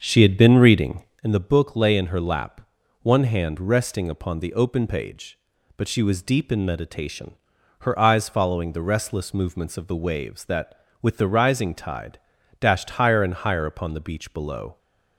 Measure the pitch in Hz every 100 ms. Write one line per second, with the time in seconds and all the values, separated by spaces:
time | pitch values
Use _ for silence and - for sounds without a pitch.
0 | - 120 101 95 117 127 123 98 69 -
1 | _ _ 110 104 90 143 139 113 110 101
2 | 87 90 85 78 50 - _ _ _ _
3 | 113 127 131 110 82 78 92 120 120 -
4 | 87 78 - 82 85 104 123 131 113 90
5 | 52 - - _ _ _ _ - 101 -
6 | 104 92 - 131 - 110 92 82 82 -
7 | 73 - - - _ _ _ _ 131 -
8 | 110 110 - 113 92 87 82 82 85 107
9 | - 101 - 101 92 90 82 - 82 87
10 | 85 78 60 - - 85 - _ _ _
11 | 117 - 101 110 127 127 98 85 - 64
12 | 53 - _ _ _ _ 113 92 - -
13 | 120 110 92 90 110 90 78 - 85 78
14 | 76 78 - 80 73 60 50 - _ _
15 | _